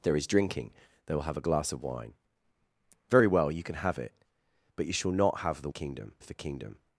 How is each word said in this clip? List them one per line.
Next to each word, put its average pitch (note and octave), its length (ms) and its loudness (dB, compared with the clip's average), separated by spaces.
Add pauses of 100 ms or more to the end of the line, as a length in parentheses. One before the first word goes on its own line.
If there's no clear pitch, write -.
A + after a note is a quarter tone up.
There D#2+ 120 2
is D2 120 0
drinking; F#2+ 460 0 (320)
they - 80 -4
will D2+ 100 0
have D2+ 140 -4
a D2 40 -6
glass D2+ 300 0
of C2 120 -8
wine. A#1+ 300 -8 (960)
Very B2 180 8
well, E2+ 240 4
you E2 120 -6
can E2 120 -8
have D#2 240 -2
it; A#1 140 -8 (640)
but D#2+ 100 -2
you E2 80 -4
shall - 180 0
not G2 280 4
have C#2+ 220 -4
the C#2+ 80 -6
kingdom C2+ 480 -8
of - 100 -20
the - 60 -14
kingdom. A#1+ 440 -10 (220)